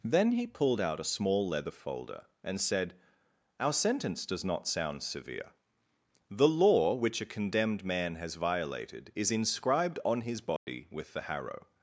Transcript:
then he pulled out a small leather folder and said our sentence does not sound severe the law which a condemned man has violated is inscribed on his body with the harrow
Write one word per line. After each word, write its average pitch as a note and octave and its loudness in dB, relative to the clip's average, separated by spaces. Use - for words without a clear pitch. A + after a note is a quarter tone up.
then F3+ 4
he A#3+ 0
pulled B2+ 2
out D#2+ 2
a D#2+ -4
small G2 2
leather D2+ -2
folder B1 -8
and F#2+ -4
said F#2 -2
our D3 0
sentence G#3 -2
does F2 -4
not F2+ -2
sound D2+ -2
severe B1 -8
the A#2+ 6
law D#3 6
which A#2 0
a A2 -4
condemned G#2+ 0
man F2+ 0
has E2 -8
violated D#2 -4
is G#2+ 0
inscribed C3 0
on A#2+ 2
his A#2 -4
body C#2+ -6
with D2+ -8
the D2+ -6
harrow C#2+ -6